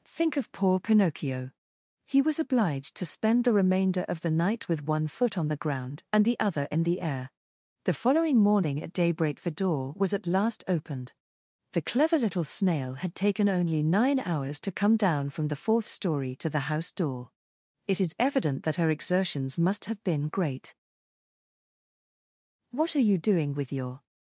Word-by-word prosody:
Think 325 -2 -1
of 280 - -3
poor 185 -1 +2
Pinocchio! 150 - +1 0.5
He 275 - +4
was 310 +2 0
obliged 215 - 0
to 180 - -1
spend 225 +8 +2
the 240 - +4
remainder 185 -2 +3
of 160 - -4
the 170 - -1
night 175 +8 0
with 160 -4 -2
one 155 +1 0
foot 225 - -1
on 160 -3 0
the 155 - -1
ground 140 -1 -5
and 215 0 +5
the 235 0 +2
other 155 -9 0
in 160 +2 +1
the 170 +2 0
air. 135 -6 -4 0.5
The - - +2
following 290 +2 +3
morning 200 -9 +3
at 170 - -10
daybreak 170 -4 0
the 175 - -3
door 150 -6 -2
was 195 0 +1
at 200 -2 -3
last 200 +6 0
opened. 145 -8 -4 0.6
The 170 - 0
clever 310 - +2
little 205 - 0
Snail 150 -6 -1
had 175 +4 -6
taken 205 +1 +2
only 175 -5 +1
nine 220 - +3
hours 150 - -3
to 195 - -2
come 205 +4 +3
down 155 -10 +1
from 155 +1 -3
the 150 - -3
fourth 220 +8 0
story 140 -8 -2
to 160 - -2
the 145 -2 -2
house 155 +2 0
door. 130 -8 -4 0.6
It 195 0 0
is 170 -4 0
evident 245 - +1
that 155 - -1
her 165 -2 +1
exertions 155 -4 0
must 185 +5 +1
have 220 -1 -6
been 150 -5 0
great. 155 -5 -4 1.9
"What 310 +5 -1
are 265 -5 +4
you 200 -3 +4
doing 165 -7 +1
with 140 -2 -5
your 130 0 -5
175 Hz, 180 wpm, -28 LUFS, 150-210 Hz, 1.9 s, and